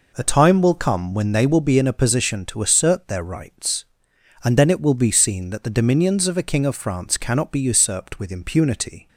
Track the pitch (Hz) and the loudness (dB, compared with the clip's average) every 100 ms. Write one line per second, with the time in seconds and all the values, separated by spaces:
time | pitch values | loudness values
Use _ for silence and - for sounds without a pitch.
0 | _ - - 139 156 190 180 170 - 95 | _ -6 0 4 6 6 2 2 -2 -2
1 | 90 98 104 107 135 165 147 131 131 123 | -2 -2 0 2 2 2 2 2 2 0
2 | 120 123 - 104 90 - 104 - 160 180 | 0 0 -2 -6 -10 -6 0 2 2 0
3 | - 98 85 90 - _ - - - _ | -4 -8 -8 -12 -14 _ -8 -8 -10 _
4 | _ _ _ _ 123 120 147 185 147 127 | _ _ _ _ 0 4 4 2 0 2
5 | 120 - - 95 92 107 120 110 117 139 | 2 2 0 -2 -8 -8 -4 0 2 4
6 | 185 196 185 175 - 147 139 - 117 90 | 2 0 -2 -4 -2 -2 -2 -4 -6 -8
7 | 87 - - 123 - 147 131 107 - 92 | -6 -6 -2 -2 -2 -4 0 0 0 -4
8 | - - 95 92 - 160 151 - - 82 | -10 -12 -10 -10 -2 0 0 -2 -8 -12
9 | _ | _